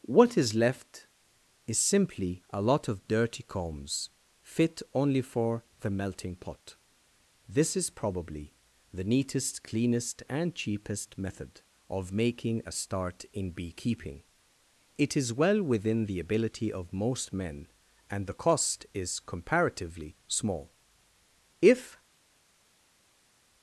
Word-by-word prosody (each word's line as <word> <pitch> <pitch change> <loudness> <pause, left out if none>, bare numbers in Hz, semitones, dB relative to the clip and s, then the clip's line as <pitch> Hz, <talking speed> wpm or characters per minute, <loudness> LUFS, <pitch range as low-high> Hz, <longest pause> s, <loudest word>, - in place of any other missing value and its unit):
What 240 +1 +8
is 130 - +4
left 120 +1 +1 0.6
is 115 - 0
simply 95 - +3
a 100 - -4
lot 135 +8 +3
of 105 -6 -4
dirty 115 +3 +1
combs 80 -10 -4 0.3
fit 165 0 +1
only 135 0 +4
for 115 -3 -1 0.2
the 105 - -2
melting 95 -2 -5
pot. - - -14 0.7
This 155 +5 +3
is 185 - +1
probably, 85 -7 -6 0.4
the 95 - -6
neatest, 135 +4 +1
cleanest 120 +1 0
and 160 +5 -2
cheapest 105 - -5
method 95 -1 -9 0.3
of 95 0 -5
making 115 +1 0
a - - -10
start 90 -2 -4
in 95 -3 -5
beekeeping. 90 +7 -6 0.7
It 145 -1 +2
is 130 -6 +1
well 195 - +5
within 110 - +1
the 95 -3 -4
ability 110 +5 -1
of 90 -1 -9
most 115 +3 -1
men 80 -7 -6 0.4
and 100 -1 -4
the 100 - -7
cost 165 0 +3
is 95 -3 -2
comparatively 90 - -1
small. - - -1 0.9
If - - +7
110 Hz, 120 wpm, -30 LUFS, 95-130 Hz, 0.9 s, What